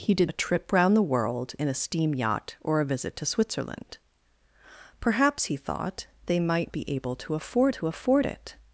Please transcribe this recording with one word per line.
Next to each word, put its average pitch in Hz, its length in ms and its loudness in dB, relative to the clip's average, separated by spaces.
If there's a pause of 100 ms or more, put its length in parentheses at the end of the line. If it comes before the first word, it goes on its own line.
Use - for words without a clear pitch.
He 196 140 4
did 175 160 4
a - 60 -6
trip - 400 -2
round 190 240 6
the 214 60 4
world 123 560 0
in 151 80 0
a 135 80 0
steam 160 400 0
yacht 113 460 -2
or 156 200 0
a 151 40 0
visit 135 320 -4
to 151 100 -6
Switzerland - 720 -4 (1000)
perhaps 254 460 2
he 143 100 -2
thought - 500 -6 (200)
they 175 120 2
might 170 340 0
be 160 140 -6
able 131 300 -4
to - 200 -6
afford 254 380 2
to 170 200 -2
afford 262 360 2
it. - 320 -6 (180)